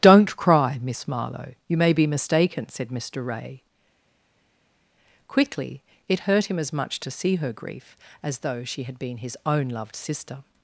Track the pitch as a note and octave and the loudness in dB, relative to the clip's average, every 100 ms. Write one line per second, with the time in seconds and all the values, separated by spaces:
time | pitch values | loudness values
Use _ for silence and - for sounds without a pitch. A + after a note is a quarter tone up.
0 | G3 G3+ G3+ - - D#3 C3 C3+ B2+ A#2 | 12 10 8 0 4 6 4 -2 -6 -8
1 | - B2+ A#2 B2 C3 B2+ _ E3 E3+ D#3+ | -6 -6 -6 -8 -14 -18 _ 2 2 4
2 | D3+ D3 - D#3+ F3 - A2+ - A#2+ B2 | 2 0 0 2 2 -2 -10 -10 -8 -8
3 | - C3+ B2 A#2 B2 C3 _ _ _ _ | -8 -8 -8 -8 -10 -18 _ _ _ _
4 | _ _ _ _ _ _ _ _ _ _ | _ _ _ _ _ _ _ _ _ _
5 | _ _ - - C#4 - C3 C3 _ _ | _ _ -2 0 0 -2 -8 -10 _ _
6 | - F#3 - G3+ G3+ F3+ D3 D3 B2 - | -4 -2 2 2 2 -4 -4 -4 -6 -8
7 | C#3 - F3+ F#3 C#3+ G#2 - C3 - _ | -10 -4 -2 0 -2 -6 -12 -14 -18 _
8 | - - D3+ C3+ D3 A#2+ B2 - B2+ B2+ | -20 -10 -8 -6 -6 -6 -8 -8 -10 -8
9 | B2+ A#2+ A#2+ - D#3 D3+ C3 A#2 G#2+ - | -10 -8 -10 -6 -2 0 0 -6 -10 -12
10 | - D3+ - C3 _ _ | -8 -10 -10 -16 _ _